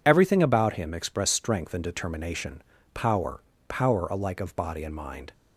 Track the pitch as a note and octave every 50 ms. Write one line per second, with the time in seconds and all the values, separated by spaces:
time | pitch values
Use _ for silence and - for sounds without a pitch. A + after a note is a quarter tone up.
0 | _ D3 D3+ F3 F#3+ F#3 G3+ F#3+ E3+ C3+ B2 A2 A2 G#2+ - - E2+ D#2 E2 E2+
1 | - - _ G2+ G2 - - - - - A2 F2+ D#2 - - F2 E2 F2 E2 -
2 | - F2 E2 D#2+ E2 E2+ E2+ - - E2 E2 E2 - _ _ _ _ _ _ -
3 | - A#2 G#2+ G2 D#2+ - - - _ _ _ _ _ _ - - B2+ C3 A#2 F#2
4 | E2+ - G2 G2 G2+ F#2+ F2+ - F#2+ E2 - - F2 E2 D#2+ D#2 D#2 D#2 D#2 D#2
5 | D2 C#2 C2 C2 C2+ - - _ _ _ _